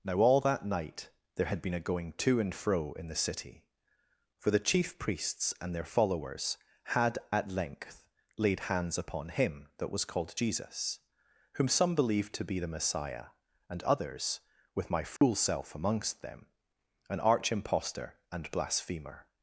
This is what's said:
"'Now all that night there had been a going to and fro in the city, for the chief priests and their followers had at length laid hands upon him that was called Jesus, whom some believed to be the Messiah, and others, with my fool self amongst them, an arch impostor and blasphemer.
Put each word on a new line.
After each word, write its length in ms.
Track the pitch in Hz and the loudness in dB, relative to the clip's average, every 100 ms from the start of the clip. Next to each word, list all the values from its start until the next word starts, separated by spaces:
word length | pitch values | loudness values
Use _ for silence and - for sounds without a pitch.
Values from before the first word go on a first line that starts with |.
"'Now 140 | 95 92 | 0 4
all 240 | 113 135 | 6 6
that 240 | 135 139 | 4 0
night 440 | 101 92 78 - - _ _ | 0 -2 -2 -10 -18 _ _
there 100 | - | -2
had 160 | 87 92 | 0 0
been 140 | 92 | -2
a 40 | 87 | -2
going 340 | 80 87 85 | -2 -2 -4
to 260 | - - 123 | 0 2 4
and 140 | 98 | 2
fro 400 | - - 92 76 | -2 0 0 0
in 140 | - 82 | -6 -6
the 80 | |
city, 520 | 78 - 80 - - _ _ _ _ _ _ _ _ | -2 -2 -4 -10 -18 _ _ _ _ _ _ _ _
for 100 | - | 4
the 100 | 101 | 4
chief 380 | - 180 - - | 4 2 2 -2
priests 560 | - 87 - - - - | -2 -2 -4 -4 -4 -4
and 140 | 90 | -4
their 100 | 85 | -4
followers 720 | 82 - 104 87 67 71 - - _ _ | 0 4 4 2 -2 -6 -6 -6 _ _
had 340 | - 123 120 - - | -2 2 2 0 -2
at 200 | 104 98 | -2 0
length 580 | 92 78 71 - - _ _ _ | -2 -4 -8 -16 -16 _ _ _
laid 260 | - 107 92 | 0 2 2
hands 360 | - 92 87 82 | 0 0 0 -4
upon 320 | - 78 80 | -4 -8 -4
him 400 | - 117 71 - - | 0 0 0 -16 -6
that 140 | 85 | -4
was 140 | 98 | -2
called 300 | - 90 82 | -2 -2 -4
Jesus, 680 | - 117 92 - - - - _ _ _ _ _ | -2 -2 -2 -8 -6 -6 -8 _ _ _ _ _
whom 120 | - 139 | 0 2
some 300 | - 175 160 | 4 4 4
believed 360 | 123 107 98 | 4 2 0
to 100 | - | -6
be 160 | 95 92 | -2 -2
the 80 | 85 | -2
Messiah, 580 | 80 - 80 71 60 - _ _ _ _ | -2 -2 -2 -4 -6 -10 _ _ _ _
and 140 | 87 | -4
others, 560 | - 139 76 67 - - _ _ _ | 2 2 0 -6 -6 -6 _ _ _
with 160 | - 87 | -6 -2
my 140 | 82 | -2
fool 320 | 76 - 135 | -2 4 4
self 400 | 101 - 78 - | 6 0 0 -4
amongst 480 | 76 92 151 - - | -2 0 0 -2 -8
them, 240 | 58 60 - _ _ _ _ _ _ | -12 -14 -20 _ _ _ _ _ _
an 100 | 98 | 0
arch 320 | 110 117 - | 4 4 2
impostor 680 | 107 - 82 - - 64 _ _ | -2 0 0 0 -8 -10 _ _
and 180 | 87 78 | -8 -4
blasphemer. 760 | 90 76 - - 85 69 65 - _ | -4 -2 -4 -4 -8 -8 -14 -20 _